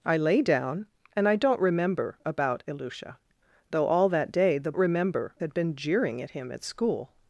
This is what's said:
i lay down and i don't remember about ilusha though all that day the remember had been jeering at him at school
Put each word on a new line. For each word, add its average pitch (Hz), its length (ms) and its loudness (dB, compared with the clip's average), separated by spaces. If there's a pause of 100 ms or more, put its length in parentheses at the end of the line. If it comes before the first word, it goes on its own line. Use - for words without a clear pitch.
i 165 120 2
lay 160 240 4
down 147 460 0 (280)
and 202 120 2
i 208 80 4
don't 254 240 2
remember 175 640 0
about 139 420 -2
ilusha 135 500 -10 (540)
though 156 140 2
all 185 240 4
that 160 220 0
day 175 260 2
the 147 180 -4
remember 170 640 0
had 160 140 -6
been 165 220 -2
jeering 147 460 -2
at 139 100 -12
him 127 200 -10
at 123 120 -12
school 165 480 -4 (180)